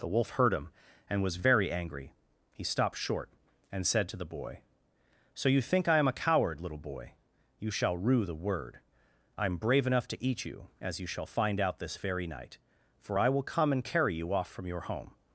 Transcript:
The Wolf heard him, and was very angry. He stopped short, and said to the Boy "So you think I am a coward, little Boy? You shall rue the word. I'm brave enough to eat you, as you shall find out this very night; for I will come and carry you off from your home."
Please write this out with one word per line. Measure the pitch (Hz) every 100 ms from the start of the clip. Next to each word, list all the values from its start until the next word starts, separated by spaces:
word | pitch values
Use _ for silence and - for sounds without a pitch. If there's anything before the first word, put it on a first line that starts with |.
The | 87
Wolf | 107 120
heard | - 123
him, | 85 73 _ - - _
and | 101
was | 95
very | 85 127 120 90
angry. | 87 85 71 67 _ _ _ _
He | -
stopped | 92 - 107 -
short, | - 95 - _ _ _ _
and | 98
said | 92 110 95
to | 92
the | 85
Boy | 78 60 - _ _ _ _ _ _ _
"So | - 135
you | 135
think | - 185 175
I | 156
am | 139
a | -
coward, | - 160 98 76
little | 85 76
Boy? | 71 67 60 _ _ _ _ _
You | 110
shall | - 107 87
rue | 104 127
the | 92 78
word. | 95 90 60 - _ _ _ _ _ -
I'm | 101 87
brave | 110 135 127
enough | 127 -
to | -
eat | 131 127
you, | 82 - - _
as | - 87
you | 90
shall | - 80
find | - 107 101
out | 95 -
this | 85 -
very | 98 92 87
night; | 67 - - _ _ _ _
for | - 98
I | 117
will | 139
come | 135 - 151
and | 131
carry | - 170 131
you | 82 85
off | 95 90
from | - 90
your | 87
home." | - 92 57 - _